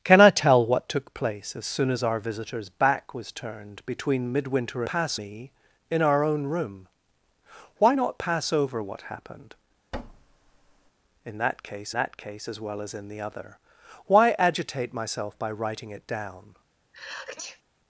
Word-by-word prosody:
Can 185 +1 +10
I 205 0 +13
tell 130 -7 +6
what 125 +2 0
took 140 -3 -4
place, 105 -2 -5
as 115 - -7
soon 135 -2 0
as 125 - -2
our 115 -2 0
visitor's 110 -1 -7
back 135 +9 +1
was 120 -5 -9
turned, 105 -4 -12
between 125 -1 -2
Midwinter 130 -3 -2
pass 160 0 -1
me 105 +5 -10 0.4
in 165 0 +1
our 145 -1 +4
own 150 -2 0
room? 115 - -5 0.9
Why 225 +5 +6
not 265 -2 0
pass 170 -3 -2
over 140 -6 0
what 100 -2 -10
happened, - - -15 1.7
in - - -12
that - - -1
case 100 +1 -10
that - - -2
case 105 +2 -11
as 110 -2 -8
well 105 -1 -7
as 105 - -9
in 105 -1 -11
the 105 0 -11
other? 105 0 -10 0.5
Why 215 +4 +8
agitate 145 -8 0
myself 110 -3 -6
by 110 -1 -5
writing 110 0 -7
it 100 - -15
down? 105 -2 -9
120 Hz, 155 wpm, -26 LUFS, 105-145 Hz, 1.7 s, I